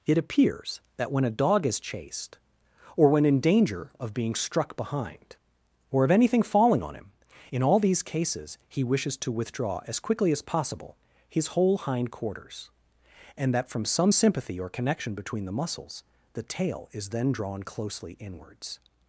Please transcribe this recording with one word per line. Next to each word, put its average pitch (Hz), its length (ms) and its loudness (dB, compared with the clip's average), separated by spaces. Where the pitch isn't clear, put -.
It 156 120 4
appears - 640 0
that 123 140 -2
when 135 140 2
a 110 120 -2
dog 170 280 2
is 117 140 0
chased, - 600 -12
or 151 120 8
when 151 160 6
in 139 140 6
danger 160 600 2
of 107 160 -8
being 113 180 -2
struck - 420 -4
behind, 117 600 -6
or 131 120 4
of 135 80 4
anything 226 320 6
falling 208 380 4
on 73 140 -8
him, - 160 -18
in 127 120 0
all 160 160 4
these 190 240 2
cases 117 560 -6
he 135 160 -2
wishes 135 340 -2
to 123 140 -6
withdraw 110 540 -4
as 117 120 -8
quickly 220 320 0
as 143 120 -2
possible - 540 -6
his 160 200 -2
whole 185 300 2
hind 123 320 -2
quarters, - 600 -12
and 131 160 0
that 120 160 0
from 110 160 -4
some 190 280 4
sympathy 135 500 2
or 92 80 -6
connection 127 460 -4
between 101 300 -6
the 92 80 -6
muscles, 135 500 -8
the 113 80 -8
tail 151 500 -6
is 101 160 -10
then 117 240 -2
drawn 98 300 -6
closely 98 580 -8
inwards. 90 600 -14